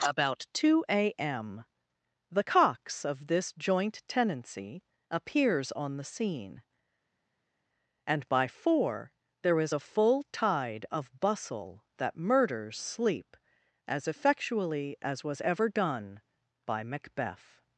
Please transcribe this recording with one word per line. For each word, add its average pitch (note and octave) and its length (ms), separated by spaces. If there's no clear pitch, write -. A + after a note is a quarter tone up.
About C#3+ 480
two D#4 380
A G#3 300
M A2+ 440
the G3 120
Cox - 640
of C#3+ 240
this E3+ 240
joint F#3+ 560
tenancy C#3 760
appears E3+ 640
on C#3 240
the C#3 80
scene, B2+ 580
and D3 220
by C3 180
four C3+ 640
there E3+ 180
is D#3 140
a D3+ 80
full A#3+ 520
tide C3 600
of D3 200
bustle A2 640
that B2+ 200
murders D#3+ 600
sleep - 580
as C#3 200
effectually D#3+ 920
as C#3 240
was D3 160
ever G#3 300
done A2+ 500
by A2 160
Macbeth. A#2 800